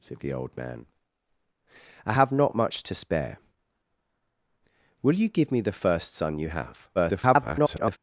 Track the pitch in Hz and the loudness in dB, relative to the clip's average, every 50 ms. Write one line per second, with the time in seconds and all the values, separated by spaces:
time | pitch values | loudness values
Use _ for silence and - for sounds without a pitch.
0 | - - 62 - - 69 67 64 64 64 _ - 62 62 60 57 58 _ _ _ | -16 -16 -14 -8 -6 -6 -6 -6 -8 -10 _ -10 -10 -10 -12 -14 -16 _ _ _
1 | _ _ _ _ _ _ _ _ _ _ _ _ _ _ _ - - - - - | _ _ _ _ _ _ _ _ _ _ _ _ _ _ _ -20 -20 -20 -20 -8
2 | - 107 110 131 135 131 135 139 143 - - 110 113 - - - - - 92 - | -4 0 4 4 4 4 4 2 2 2 2 0 0 0 -2 -6 -6 -6 -6 -6
3 | - _ 90 78 71 57 - - _ _ _ _ _ _ _ _ _ _ _ _ | -4 _ -2 -2 -2 -4 -10 -16 _ _ _ _ _ _ _ _ _ _ _ _
4 | _ _ _ _ _ _ _ _ _ _ _ _ _ _ _ _ _ _ _ _ | _ _ _ _ _ _ _ _ _ _ _ _ _ _ _ _ _ _ _ _
5 | - 131 165 196 226 214 - - 151 - 131 120 101 104 92 - - 92 85 85 | 2 2 2 4 0 0 2 0 0 2 0 0 0 -2 -4 0 2 2 2 2
6 | - - - - 82 78 78 76 78 80 80 78 64 - - - - _ _ 92 | 0 -4 -4 -4 -2 -2 -2 -4 -6 -4 -6 -6 -8 -8 -14 -20 -20 _ _ 0
7 | 87 82 98 92 - 127 131 120 - - - 139 147 - - - - 110 - _ | 2 2 0 2 4 4 4 4 2 -2 -2 0 0 0 0 -2 -4 -4 -4 _